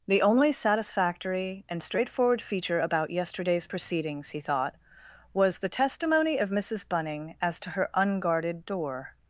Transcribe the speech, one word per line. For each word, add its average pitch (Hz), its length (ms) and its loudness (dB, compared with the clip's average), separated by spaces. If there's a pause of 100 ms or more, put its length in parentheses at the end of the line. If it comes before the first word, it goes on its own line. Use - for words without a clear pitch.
The 196 160 4
only 247 280 6
satisfactory 190 1160 0
and 170 140 -4
straightforward 247 580 0
feature 175 400 -2
about 165 300 0
yesterday's 175 580 -2
proceedings, 156 640 -2
he 151 140 -6
thought, 139 340 -2 (560)
was 190 280 2
the 185 100 -2
testimony 311 680 2
of 202 160 0
Missus 202 320 0
Bunning 156 560 -4
as 175 200 0
to 180 100 -8
her 185 240 -2
unguarded 170 720 0
door. 143 480 -6 (160)